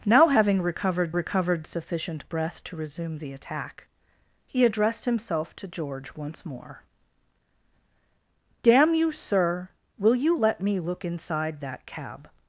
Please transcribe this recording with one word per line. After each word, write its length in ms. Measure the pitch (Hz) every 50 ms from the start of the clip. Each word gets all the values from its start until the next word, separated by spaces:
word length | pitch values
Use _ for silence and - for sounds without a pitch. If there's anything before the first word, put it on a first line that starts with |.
| -
Now, 240 | 202 220 262 320 311
having 320 | 277 220 208 208 196 190
recovered 540 | 170 175 165 - - 190 170 180 175 160
recovered 540 | 156 175 165 - - 190 170 175 180 160 156
sufficient 600 | - - 170 156 - 175 160 - - 160 151 - _
breath 340 | - 160 160 165 - - _
to 100 | - -
resume 440 | 160 156 151 - - 165 165 160 147
the 140 | 160 135 135
attack, 540 | 135 - - 160 147 127 139 - - - _ _ _ _ _ _ _ _ _ _ _ _
he 180 | _ - 247 254
addressed 400 | 233 - 214 208 220 226 - -
himself 500 | 247 240 220 - - 175 156 160 - -
to 100 | - -
George 480 | 175 - - 156 143 135 135 135 - -
once 300 | 156 147 147 - - -
more. 380 | 156 135 123 123 135 139 - _ _ _ _ _ _ _ _ _ _ _ _ _ _ _ _ _ _ _ _ _ _ _ _ _ _ _ _ _ _ _ _ _ _ _ _ -
"Damn 300 | 233 233 262 294 330 330
you, 180 | 320 330 320
sir, 580 | 294 - - - 208 190 180 170 175 180 180 - _ _ _ _ _
will 180 | - 196 220 247
you 220 | 240 262 320 349
let 240 | 302 220 214 - -
me 200 | 185 202 202 185
look 240 | 160 170 180 175 -
inside 560 | 175 170 170 - - 170 156 156 160 156 143
that 260 | 143 135 135 - _
cab?" 440 | - - 160 139 110 117 143 147 - _ _ _